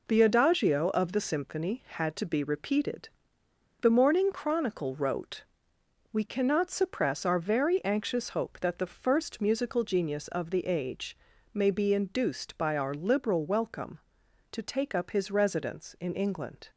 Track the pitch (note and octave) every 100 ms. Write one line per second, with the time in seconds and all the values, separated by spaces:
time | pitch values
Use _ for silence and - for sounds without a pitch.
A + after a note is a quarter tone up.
0 | - A3 A3 A#3 C#4+ F4 G3 C#3+ E3+ -
1 | F3+ G#3 - D3 C#3 D#3 E3 B3 - -
2 | D#3+ D#3 F3+ D3 C#3+ D3 - C#4 - -
3 | - _ _ _ _ _ _ _ A#3 A#3
4 | C4+ E4 G4 - D4+ E4 C4+ - C3+ C3+
5 | C3+ - - - - _ _ _ _ _
6 | _ G#3+ G#3+ B3+ B3+ D4+ F4+ - F#4+ -
7 | D3 C#3 F#3 F3+ F3 A3+ D4+ F4+ G3 G#3
8 | - A#3+ - E3 C3+ - F3 F3 F3+ -
9 | B3+ D4 - - G#3 A3+ A#3+ B3 A3+ F#3
10 | D#3+ D3 - F3 E3 F#3 F3+ E3+ C3 -
11 | - - - _ _ G#3 G3+ G3 G3+ G3+
12 | G3 - A3+ B2+ - - D#3+ D3+ C3+ D3
13 | F#3 C4+ B3 F3 D3+ G#3 A3+ - - -
14 | _ _ _ _ _ - G#3 C4+ C#4 F3+
15 | F3+ G#3 F#3+ G3+ G#3 E3 C3+ - - -
16 | F3 - G3+ F3+ B2 - -